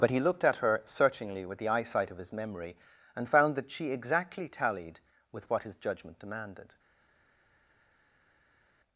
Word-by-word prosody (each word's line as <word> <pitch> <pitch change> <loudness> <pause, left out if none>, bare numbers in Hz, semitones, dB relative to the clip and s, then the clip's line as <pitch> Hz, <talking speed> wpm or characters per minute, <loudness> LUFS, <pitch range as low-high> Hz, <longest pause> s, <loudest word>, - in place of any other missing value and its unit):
But 120 - +7
he 130 - +2
looked 175 +5 +2
at - - +7
her 110 0 +3
searchingly 110 -6 +1
with 100 +3 -9
the 110 -1 -2
eyesight 115 0 +1
of 90 - -14
his 90 +1 -13
memory, 100 -6 -7 0.4
and 120 0 -4
found 150 +2 +7
that 135 -1 -5
she 150 -1 -3
exactly 165 +7 -1
tallied 80 -9 -3 0.3
with - - -13
what - - +1
his - - -12
judgment 80 +1 -6
demanded. 105 -1 -11
110 Hz, 155 wpm, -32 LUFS, 100-135 Hz, 0.4 s, But